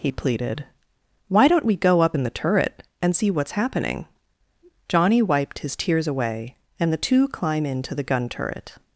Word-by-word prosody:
he 140 Hz, -, -1 dB
pleaded. 125 Hz, 0 st, -3 dB, 0.6 s
"Why 210 Hz, +8 st, +7 dB
don't 340 Hz, 0 st, +4 dB
we 220 Hz, -3 st, +2 dB
go 180 Hz, -1 st, +4 dB
up 165 Hz, -1 st, +2 dB
in 140 Hz, -, 0 dB
the 120 Hz, -, -2 dB
turret 190 Hz, +5 st, -1 dB, 0.2 s
and 175 Hz, -1 st, +3 dB
see 205 Hz, +3 st, +2 dB
what's 145 Hz, -6 st, -2 dB
happening." 235 Hz, +6 st, -3 dB, 0.8 s
Johnny 190 Hz, +8 st, +4 dB
wiped 145 Hz, -8 st, -1 dB
his 145 Hz, -2 st, -5 dB
tears 160 Hz, -2 st, 0 dB
away 120 Hz, -4 st, -4 dB, 0.2 s
and 165 Hz, -1 st, +1 dB
the 160 Hz, -, -1 dB
two 260 Hz, +1 st, +3 dB
climb 155 Hz, -, -2 dB
into 135 Hz, 0 st, -5 dB
the 145 Hz, -, -3 dB
gun 125 Hz, -2 st, -2 dB
turret. -, -, -8 dB
160 Hz, 180 wpm, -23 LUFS, 135-195 Hz, 0.8 s, Why